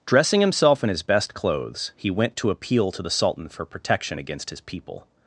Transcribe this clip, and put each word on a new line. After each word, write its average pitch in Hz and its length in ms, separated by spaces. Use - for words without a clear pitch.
Dressing 160 360
himself 160 420
in 113 60
his 90 140
best 101 320
clothes, 67 600
he 104 140
went 110 280
to 110 120
appeal 101 420
to - 100
the 85 80
Sultan 82 380
for - 180
protection - 540
against - 320
his - 100
people. - 480